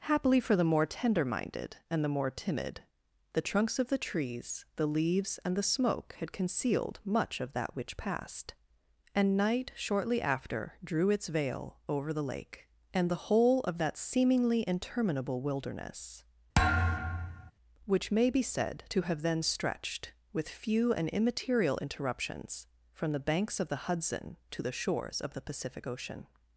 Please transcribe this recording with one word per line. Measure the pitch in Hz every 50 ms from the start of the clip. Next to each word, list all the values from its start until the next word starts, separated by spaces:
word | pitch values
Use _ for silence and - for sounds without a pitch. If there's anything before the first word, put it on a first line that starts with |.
| -
Happily | - 302 294 - 262 262 254
for | - - 214
the | 180 170
more | 165 160 151 156
tender | - - - - 240 214 180 139
minded | 127 110 82 - - - 57 62 - - - _
and | _ 165 160 151
the | 147 143
more | 143 135 135
timid, | 131 - - - 151 - 67 69 - - - _ _ _ _ _ _ _ _ _ -
the | 160
trunks | - - - 202 220 220 -
of | - 254 -
the | 269 269
trees, | - - - 170 143 123 120 120 - - - - - _ _
the | - 156
leaves, | 151 151 156 160 165 180 190 196 - - - -
and | 180 180
the | 196 202
smoke | - - - 254 233 - - - _ -
had | - 165 151
concealed | - - 185 180 - - - 247 202 - - - - - -
much | 190 208 233 - - - -
of | 131 139 -
that | 123 117 - -
which | 135 120 - -
passed, | - - 202 175 - - - - - - - - _ _ _ _ _ _ _ _ _ _ _ _
and | 202 196 196 196
night | 196 202 214 233 254 254 - -
shortly | - - - 208 202 - 226 247 233
after | - 147 135 131 - - - 113 - - - - -
drew | - 160 156 175 202
its | 208 208 -
veil | - 151 160 147 127 131 - - 131 - _ _
over | - 147 143 139 156 156
the | 151 147
lake, | 131 - - - _ - - - _ _ _ _ _
and | - 185 180 175
the | 175 - - -
whole | 208 226 233 247 262 262
of | - 180 165
that | 170 160 151 -
seemingly | - - - - 254 254 254 254 254 240 233 233 233 -
interminable | - 180 180 - - - 247 233 196 147 135 127 143 127 127
wilderness; | 131 143 135 139 131 123 110 90 - - - - - - - - - _ _ _ _ _ _ - - - - 82 85 85 82 76 - 85 87 85 85 - - - - - _ _ _ _ - - -
which | - 196 180 - -
may | 208 220 240 254
be | 233 269
said | - - - - - - - - - -
to | - 196 165
have | 175 170 151
then | 151 165 165 165 156
stretched, | - - - - 139 - - - - - - - - - _ _ _ -
with | 156 151 -
few | - - - 220 214 220 233 240
and | 226 - 165 156
immaterial | - 202 220 240 240 - - - 247 240 190 147 127 - -
interruptions, | 143 - - 139 131 120 - - - - 71 - - - - - _ _ _ _ _ _
from | - 160 156 147
the | 139 139
banks | - 156 175 214 226 - -
of | 180 -
the | 143 131 -
Hudson | - 175 170 160 - - - - - - _ _ _
to | - - -
the | 127
shores | 123 - - - - 123 - - - -
of | - 139 -
the | 139
Pacific | - - 151 - - 123 - - -
Ocean. | 135 123 127 - - - - - - _ _ _ _ _